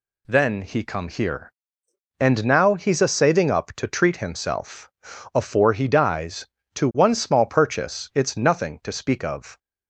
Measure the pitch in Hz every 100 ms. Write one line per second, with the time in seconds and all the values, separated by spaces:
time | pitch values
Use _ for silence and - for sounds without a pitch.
0 | _ _ - 127 135 101 95 120 - 98
1 | 87 - 98 71 - _ _ _ _ _
2 | _ _ 131 117 110 147 196 190 - 170
3 | 185 - 147 165 165 90 - - - -
4 | 175 170 92 85 90 53 - - - _
5 | - - - 127 - 107 107 104 131 143
6 | 127 80 85 - - _ _ - 139 123
7 | 202 226 - 131 113 - 151 - 64 -
8 | - 143 127 - 139 170 82 76 - -
9 | - 127 80 69 - - _ _